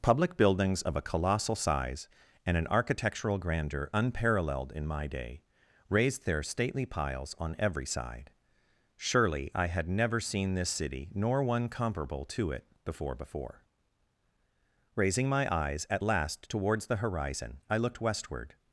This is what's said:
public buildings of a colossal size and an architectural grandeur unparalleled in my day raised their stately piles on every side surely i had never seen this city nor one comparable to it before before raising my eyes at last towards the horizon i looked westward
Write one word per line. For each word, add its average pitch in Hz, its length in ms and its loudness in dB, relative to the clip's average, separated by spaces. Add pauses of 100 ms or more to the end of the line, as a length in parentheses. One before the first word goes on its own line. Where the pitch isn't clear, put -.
public 143 340 4
buildings 95 460 6
of - 140 -2
a - 60 0
colossal 95 560 0
size 67 500 -2 (400)
and 90 80 4
an 82 140 2
architectural 110 680 0
grandeur 76 560 -2
unparalleled 98 760 0
in 76 160 -4
my 76 200 -4
day 64 340 -8 (480)
raised 117 360 2
their 78 160 2
stately 123 440 -2
piles 69 520 -6
on 82 220 -4
every 78 260 0
side 60 460 -8 (640)
surely 82 600 2
i 90 140 2
had 82 200 -2
never 110 320 2
seen 95 320 0
this 90 160 0
city 69 460 -4
nor 120 280 0
one 120 260 0
comparable 78 580 -4
to 95 240 -2
it 64 140 -6 (200)
before 69 300 -4
before 67 500 -10 (1300)
raising 110 360 2
my 139 240 2
eyes 73 340 0
at 98 160 0
last 98 480 0
towards 107 380 0
the 123 80 0
horizon 69 640 -4 (120)
i 110 80 2
looked 120 220 0
westward 104 560 -4 (180)